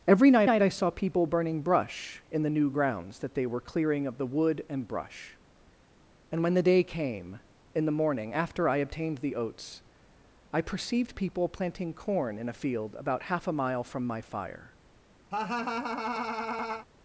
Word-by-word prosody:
Every 255 +9 +11
night 230 -4 +8
night 220 -3 +6
I 195 - +7
saw 185 -2 +1
people 180 -1 +1
burning 165 -2 0
brush 180 +3 0
in 155 -1 0
the 150 - +1
new 150 -1 +3
grounds 130 -8 -1
that 140 - -7
they 130 -3 0
were 120 0 -4
clearing 150 +1 0
of 130 -1 -6
the 135 - -1
wood 155 +4 +1
and 135 -5 -5
brush; - - -9 0.9
and 165 +1 +1
when 170 +1 +3
the 180 0 +5
day 180 0 +7
came, 115 - -6 0.3
in 160 -1 +1
the 155 - +1
morning 150 -8 0
after 165 +2 0
I 140 - +3
obtained 150 +1 -3
the 140 0 -3
oats, 115 -2 -7 0.7
I 155 - +2
perceived 240 +8 -2
people 180 -2 -1
planting 175 -1 -5
corn 160 - -2
in 115 +2 -6
a - - -6
field 115 -7 -4
about 135 -3 -2
half 175 -1 -3
a 180 - 0
mile 130 -4 -1
from 125 0 -5
my 115 -2 -4
fire. - - -10
155 Hz, 170 wpm, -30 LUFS, 130-175 Hz, 0.9 s, Every